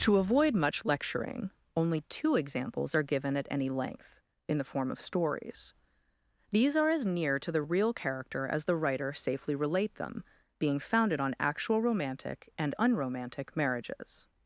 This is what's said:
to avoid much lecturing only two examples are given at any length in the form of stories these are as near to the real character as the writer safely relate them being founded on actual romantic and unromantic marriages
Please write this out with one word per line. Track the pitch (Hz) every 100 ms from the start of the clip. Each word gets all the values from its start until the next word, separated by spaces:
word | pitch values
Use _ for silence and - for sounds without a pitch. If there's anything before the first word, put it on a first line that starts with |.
to | - 202
avoid | 190 254 311
much | 220 147 -
lecturing | - 143 - - - - 190 _ _ -
only | 165 165 -
two | - 311
examples | 240 139 - 131 - 143
are | 160
given | 143 135 139 139
at | 139
any | 139 131
length | 131 127 - - - _ _ -
in | 151
the |
form | 135 139 131
of | -
stories | - 185 160 - - - - _ _ _ _ _ _ _ _
these | 214 269
are | 302 311
as | 320
near | 208 175 151 139
to | -
the | 160
real | 151 180 220
character | 233 156 131 127 139 135
as | 156
the | 156 170
writer | 151 135 139
safely | 147 - 135 -
relate | 139 147 185 214 -
them | 67 - - _ _ _
being | 147 143
founded | - 226 220 147
on | 135 -
actual | 147 151 - 220
romantic | 233 214 139 139 - 131 - -
and | 151 -
unromantic | 240 208 131 127 123 - 139 -
marriages | 139 123 - - - - - _